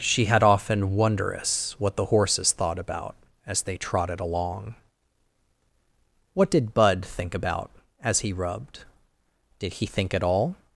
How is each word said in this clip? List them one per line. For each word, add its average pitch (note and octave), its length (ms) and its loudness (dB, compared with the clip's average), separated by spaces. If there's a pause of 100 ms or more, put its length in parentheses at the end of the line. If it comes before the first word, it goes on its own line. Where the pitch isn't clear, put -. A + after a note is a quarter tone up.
She - 240 0
had G#2+ 160 4
often G2+ 540 4
wondrous G2 800 -2
what G2 180 -2
the G2+ 100 0
horses G2+ 480 2
thought F2 260 -2
about, - 360 -8 (300)
as G2+ 160 -4
they F#2 160 -6
trotted F2 420 -2
along. F2+ 540 -4 (1600)
What F#3+ 160 4
did B2 240 2
Bud F#2+ 320 4
think - 300 -8
about F2 340 -4 (340)
as A2+ 180 0
he G2+ 120 -4
rubbed? F2+ 460 -6 (800)
Did F#2 140 -6
he - 120 -4
think G2 300 -4
at F2 80 0
all? G2+ 320 0 (200)